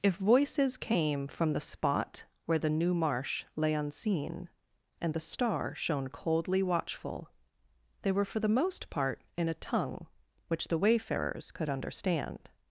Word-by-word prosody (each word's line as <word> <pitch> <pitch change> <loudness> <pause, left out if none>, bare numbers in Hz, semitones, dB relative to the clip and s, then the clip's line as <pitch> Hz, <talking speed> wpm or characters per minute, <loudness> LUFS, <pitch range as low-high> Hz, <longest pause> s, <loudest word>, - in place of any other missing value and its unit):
If 200 -3 +5
voices 260 +5 +5
came 150 - 0
from 155 +1 0
the - - 0
spot 145 -1 -1 0.2
where 165 -1 +2
the 155 - +1
"New 165 +4 +2
Marsh" 150 -6 0
lay 155 0 +2
unseen 165 +3 -2 0.5
and 165 -2 -1
the 165 - -1
"Star" 185 - +1
shone 140 -5 -1
coldly 165 +7 0
watchful, 180 -2 -3 0.7
they 195 - +3
were 200 +1 +2
for 220 - -3
the 215 - +1
most 270 - +1
part 135 -4 -1 0.2
in 170 -1 +1
a - - 0
tongue - - -2 0.4
which 165 -1 -1
the 165 - +1
wayfarers 220 +5 +1
could 160 -3 -4
understand. 145 +5 -2
165 Hz, 150 wpm, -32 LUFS, 150-200 Hz, 0.7 s, If